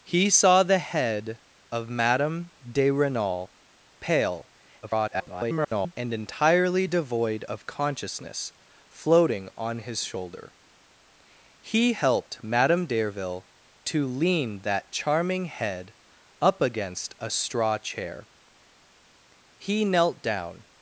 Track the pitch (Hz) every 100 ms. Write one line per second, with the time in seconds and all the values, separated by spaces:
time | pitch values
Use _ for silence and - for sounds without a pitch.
0 | - 175 196 - 190 185 185 190 - 165
1 | 120 107 110 113 _ _ _ 120 117 120
2 | 117 127 147 170 170 _ 123 120 139 139
3 | 143 127 101 90 92 _ _ _ _ _
4 | - 156 101 87 - _ _ - 107 110
5 | 110 110 - 92 117 151 151 107 92 120
6 | 123 113 107 - 151 180 180 185 185 175
7 | 139 117 113 110 - 107 - - 147 139
8 | 98 - - - - _ _ - _ -
9 | 156 165 165 104 95 - 113 117 117 110
10 | - 95 90 87 - _ _ _ _ _
11 | _ _ _ _ _ _ - 220 240 220
12 | 139 110 - - 110 120 139 175 165 117
13 | 107 98 92 90 - _ _ _ - 156
14 | 135 127 175 175 120 101 101 98 - -
15 | - 156 175 185 175 - 110 92 95 -
16 | _ _ _ _ 165 185 131 113 98 92
17 | - - 113 - - 117 110 107 - -
18 | 90 - - _ _ _ _ _ _ _
19 | _ _ _ _ _ _ - 214 208 180
20 | 170 127 117 101 85 90 - _